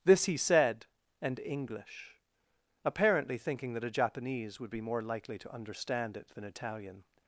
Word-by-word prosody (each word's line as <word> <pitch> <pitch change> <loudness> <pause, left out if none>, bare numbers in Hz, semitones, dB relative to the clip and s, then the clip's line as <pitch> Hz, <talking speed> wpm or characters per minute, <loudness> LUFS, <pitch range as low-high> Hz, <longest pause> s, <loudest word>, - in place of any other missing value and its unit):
This 190 +1 +9
he 185 -6 0
said 135 - +5 0.3
and 130 -2 -2
English, 135 -6 -8 0.7
apparently 200 - +4
thinking 130 0 -4
that 115 0 -4
a 120 - -3
Japanese 120 -3 -1
would 120 -4 -9
be 115 -1 -5
more 115 +1 -2
likely 110 -1 -6
to - - -14
understand 115 0 -4
it - - -15
than 105 - -11
Italian. 100 -3 -9
120 Hz, 155 wpm, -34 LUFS, 110-135 Hz, 0.7 s, This